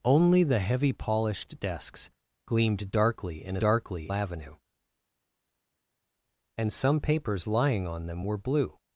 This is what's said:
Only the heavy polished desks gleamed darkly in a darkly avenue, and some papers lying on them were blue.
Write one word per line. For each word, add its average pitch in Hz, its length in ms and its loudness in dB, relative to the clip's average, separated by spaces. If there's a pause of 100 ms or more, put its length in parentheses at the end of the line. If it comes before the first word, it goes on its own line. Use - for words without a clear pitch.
Only 175 400 6
the 135 160 2
heavy 123 340 0
polished 110 640 -4
desks - 500 -6 (380)
gleamed 107 420 0
darkly 104 560 -2
in 95 100 -4
a 95 60 -2
darkly 98 560 0
avenue, 87 460 -6 (2000)
and 110 120 -2
some 147 300 2
papers 147 480 -2
lying 110 400 0
on 82 200 -6
them 87 180 -6
were 104 140 -2
blue. 135 400 -2 (180)